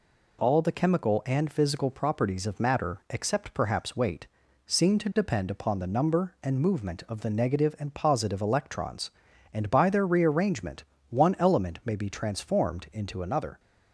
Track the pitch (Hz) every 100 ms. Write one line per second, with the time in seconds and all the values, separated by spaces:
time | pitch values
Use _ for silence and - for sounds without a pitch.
0 | _ _ _ _ 120 151 165 - 180 175
1 | 113 104 - 135 156 - 147 147 135 -
2 | 143 - 104 92 101 - 123 131 87 90
3 | _ - - 208 - - 104 104 - -
4 | 117 78 - _ _ _ - - 170 208
5 | 208 214 202 110 92 98 - 101 90 107
6 | 156 165 185 _ 135 135 170 170 98 87
7 | - 110 117 107 123 147 151 - 147 -
8 | 156 127 107 95 104 131 - - 76 60
9 | - _ _ _ _ 110 107 131 180 202
10 | 190 175 165 147 196 156 85 67 - _
11 | _ 117 165 190 180 151 92 82 - 104
12 | 101 - 110 101 - 202 104 87 - 107
13 | 101 92 90 135 69 - _ _ _